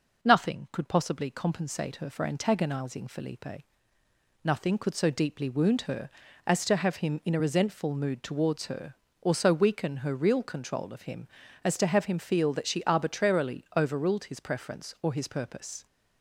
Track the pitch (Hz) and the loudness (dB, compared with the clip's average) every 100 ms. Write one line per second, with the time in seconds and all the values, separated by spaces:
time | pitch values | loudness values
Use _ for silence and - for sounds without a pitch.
0 | _ _ 233 220 - 147 143 - 151 175 | _ _ 4 6 4 -6 -6 -6 2 2
1 | - 143 139 - 175 - 151 - 139 - | 2 -4 -4 -2 -2 -2 -6 -4 -6 -6
2 | 139 - 151 147 - 214 156 135 131 - | -10 -4 -4 0 2 2 2 -2 -6 -10
3 | 120 - 131 123 135 - _ _ _ _ | -10 -10 -10 -10 -12 -12 _ _ _ _
4 | _ _ _ _ 165 147 180 208 - - | _ _ _ _ -2 0 0 0 -2 2
5 | 170 139 151 - 139 127 170 247 - 135 | 0 2 -2 0 -4 2 4 2 -2 -6
6 | 135 - - - - 175 - 196 185 - | -8 -16 -20 -8 0 0 2 2 2 0
7 | 160 151 - 165 156 170 208 - 156 143 | -2 -2 -2 0 2 2 0 -2 -4 -2
8 | 143 127 - 147 160 151 - 131 151 - | -2 -4 -6 0 0 0 -6 -8 -10 -16
9 | _ _ 180 165 190 160 208 214 151 139 | _ _ 0 4 4 6 4 2 -6 -4
10 | 143 131 170 262 220 147 123 - - 117 | -4 2 2 2 0 -8 -6 -6 -6 -12
11 | - 117 123 - - - 185 - 180 202 | -10 -10 -12 -20 -20 -2 -2 2 4 4
12 | 196 175 - 180 156 139 - 175 - 165 | 2 -4 0 2 2 0 -2 -2 2 2
13 | 156 - 208 185 131 127 _ 165 147 143 | 2 0 2 2 0 -6 _ 0 2 0
14 | 165 202 - 135 - 131 - - - - | 0 0 -4 -14 -6 -6 -6 -12 -12 -4
15 | 165 131 135 147 120 - - - _ _ | -2 -2 -4 -6 -6 -10 -12 -14 _ _
16 | _ _ | _ _